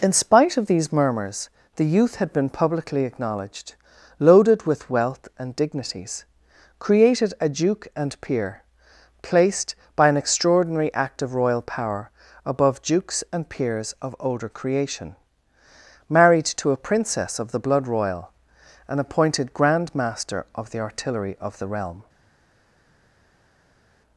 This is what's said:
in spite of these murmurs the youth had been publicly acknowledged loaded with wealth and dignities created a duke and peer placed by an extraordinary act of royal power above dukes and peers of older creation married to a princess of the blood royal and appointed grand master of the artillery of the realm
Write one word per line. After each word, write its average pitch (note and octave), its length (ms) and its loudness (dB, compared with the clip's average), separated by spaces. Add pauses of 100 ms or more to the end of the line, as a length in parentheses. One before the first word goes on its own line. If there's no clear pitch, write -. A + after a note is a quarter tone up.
in G3 120 2
spite C#4 440 6
of A3 80 -2
these E3 260 0
murmurs A#2+ 600 0 (240)
the D#3+ 100 0
youth G3 300 2
had E3+ 180 -4
been C#3 160 0
publicly D#3+ 540 -2
acknowledged G#2+ 720 -8 (420)
loaded G3+ 460 6
with - 260 -2
wealth B2 380 -2 (100)
and B2+ 180 -10
dignities C3+ 720 -6 (540)
created A3 600 4
a E3 80 0
duke E3 480 -2
and C#3+ 240 -6
peer G#2+ 440 -4 (580)
placed - 540 0 (200)
by D3+ 140 6
an C#3+ 80 2
extraordinary E3 760 0
act C3+ 260 -4
of B2+ 140 -6
royal B2 260 0
power G#2+ 480 -6 (380)
above C#3 340 0
dukes - 500 -2
and E3+ 160 -6
peers A2+ 540 -6
of C3 180 -10
older B2 300 -4
creation C3+ 680 -6 (920)
married E3 360 6
to - 260 -2
a C3+ 120 -4
princess G#3 540 -4
of A#2 140 -8
the B2 80 -2
blood C3+ 260 0
royal G2+ 460 -4 (560)
and C#3 120 -4
appointed D3+ 540 -2
grand D#3 400 2
master A2+ 640 -6
of A2 160 -10
the A2+ 80 -8
artillery G#2+ 600 -6
of G2+ 200 -10
the G2 80 -8
realm G2 360 -8 (2250)